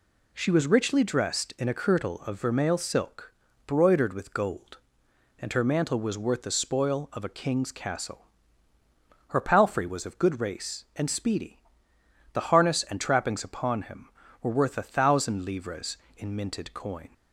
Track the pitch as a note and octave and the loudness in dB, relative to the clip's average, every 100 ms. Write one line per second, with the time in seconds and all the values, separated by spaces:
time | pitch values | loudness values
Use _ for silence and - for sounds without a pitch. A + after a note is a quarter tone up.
0 | _ _ _ - - E3+ C#3 A3+ - C#4 | _ _ _ -4 2 4 6 4 4 2
1 | G#3+ C#3+ G2 - - - B2 A#2+ - F3+ | 2 2 0 -2 -8 -4 -4 0 0 0
2 | G2 E2+ - G2+ B2 A#2+ D3+ F3 - B2 | 0 -6 -8 -4 0 2 2 0 0 -2
3 | F#2 - - _ _ _ - C#3+ F3+ E3+ | -2 -12 -20 _ _ _ -2 4 6 6
4 | A2+ F#2+ - - G2+ E2 _ - _ _ | 2 -2 -8 -4 -2 -4 _ -20 _ _
5 | _ _ _ _ A2+ C3 A#2+ D#3 D#3+ A#2+ | _ _ _ _ -4 0 2 0 0 -2
6 | G#2+ G2+ A2 A#2+ G#2 - - C3 C#3 C#3 | -2 -2 -2 -2 -2 -4 -2 0 0 -2
7 | D3 - G2+ - C#3 C3 C3 - G2+ E2+ | -6 -8 -8 -6 -2 0 -2 -6 -8 -8
8 | - - _ _ _ _ _ _ _ _ | -10 -12 _ _ _ _ _ _ _ _
9 | _ _ _ C#3 - F3+ G#3 - F2 F2+ | _ _ _ -2 4 6 6 2 -4 -6
10 | F#2 - F3+ B2+ A2 F#2 - - _ - | -8 0 0 2 -4 -4 -10 -12 _ -6
11 | D3 - A#3+ G#3 - _ _ _ _ _ | -4 -2 -2 -2 -4 _ _ _ _ _
12 | _ _ _ - - E3 E3+ D#3+ - G2+ | _ _ _ -6 4 6 6 2 -4 -4
13 | - C3 B2 G#2+ - - B2+ A2+ - - | 2 2 2 -4 -8 -4 -2 -2 -6 -14
14 | - _ - - B2 A#2+ C3+ - - - | -18 _ -20 -6 -2 0 0 -2 -4 2
15 | C3+ C#3+ C3+ G2+ F#2 F#2+ F2 E2 - - | 4 4 2 -4 -4 -6 -8 -10 -10 -12
16 | _ - G#2 G2+ G2 - E2+ - G#2 E2+ | _ -12 -8 -6 -6 -8 -10 -10 -10 -10
17 | E2 _ _ | -12 _ _